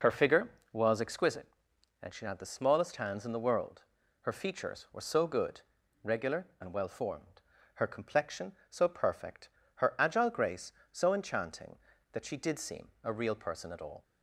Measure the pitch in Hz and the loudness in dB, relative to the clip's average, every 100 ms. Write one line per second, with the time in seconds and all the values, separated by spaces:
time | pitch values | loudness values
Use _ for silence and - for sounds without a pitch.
0 | 120 - 139 160 240 - _ 113 110 110 | 4 6 6 6 2 -14 _ 2 4 4
1 | 113 - 165 143 - _ _ _ _ _ | 0 2 0 0 -14 _ _ _ _ _
2 | 95 - 107 98 98 - 131 151 170 - | -14 -8 -6 -6 -10 0 4 4 2 -2
3 | 107 101 120 117 120 110 - - _ _ | -4 -4 -4 -2 2 2 0 -12 _ _
4 | _ _ - - 190 185 95 98 - 98 | _ _ -6 -4 -6 -4 -8 -8 -14 -14
5 | - 156 165 135 90 - _ _ _ _ | 0 2 2 0 -2 -6 _ _ _ _
6 | 101 113 131 160 185 _ 90 98 92 - | -4 -2 0 -4 -6 _ -8 -4 -4 -4
7 | 110 76 - - _ _ _ - 110 - | -6 -6 -14 -20 _ _ _ -4 -4 -4
8 | - 147 - - 190 - _ - 175 - | 0 0 0 -10 -10 -12 _ 0 0 4
9 | 98 87 85 - - _ _ - 127 - | 0 0 -10 -14 -20 _ _ 0 0 2
10 | 156 220 240 233 104 90 - _ _ - | 2 4 0 2 0 -2 -12 _ _ 0
11 | 175 202 - 113 85 - - - _ _ | 2 2 -2 -2 -2 -8 -16 -18 _ _
12 | _ - - 147 165 151 - 80 - _ | _ -10 -8 -4 -4 -4 -6 -12 -14 _
13 | 117 107 113 107 - 82 85 87 78 76 | -6 -2 -2 -2 -4 -6 -8 -10 -10 -12
14 | _ _ | _ _